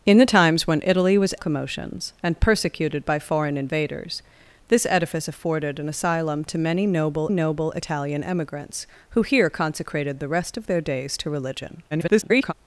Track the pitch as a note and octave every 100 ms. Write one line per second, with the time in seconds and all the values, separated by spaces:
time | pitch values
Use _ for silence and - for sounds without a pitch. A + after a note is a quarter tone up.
0 | - G#3 B3+ G#3 E3 E3 - D#3 - F#3
1 | F#3 G3+ F#3+ - E3 C#3+ C3+ - - F3+
2 | - _ F3 E3 - G#3+ E3+ - D#3 D3
3 | - D3+ - D#3 D3 C#3+ C3+ D#3 D3 C#3+
4 | - - - _ - _ - A#3 - F#3
5 | E3 D#3+ D#3+ - E3+ D#3 D3+ D3 D3+ D3+
6 | F3 E3 D#3+ D3 D3+ E3 D#3+ F3 G#3 E3+
7 | D#3 D3+ D#3+ F#3+ D#3+ D3+ D#3+ F3+ - D3+
8 | C#3+ D3 - F3+ D3 C#3+ - - - -
9 | _ A#3 - C4+ E3+ - D#3 - D#3+ D3+
10 | C#3+ C#3 C#3+ E3 F3 - A3 F3 D#3 C3+
11 | C#3 - D#3+ D3 C3 C3+ - - - D#3
12 | E3+ G#3+ - B3 - -